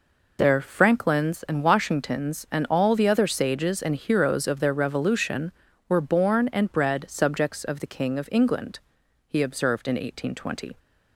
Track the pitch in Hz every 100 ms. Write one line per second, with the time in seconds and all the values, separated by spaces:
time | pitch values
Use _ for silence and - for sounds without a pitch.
0 | _ _ _ - 143 135 - - 196 233
1 | - 147 156 160 - 151 156 208 - 151
2 | - 139 143 151 - 156 151 165 208 226
3 | 208 208 196 - 135 135 170 190 160 143
4 | - 220 143 139 143 143 147 139 139 143
5 | 165 226 - 127 165 _ _ _ _ 180
6 | 143 175 190 220 240 202 208 160 139 139
7 | - - 147 147 151 - - 143 - -
8 | 131 135 143 226 247 - - - _ _
9 | _ _ _ 156 139 - 135 117 - 127
10 | 117 - 131 127 - - - - _ _
11 | _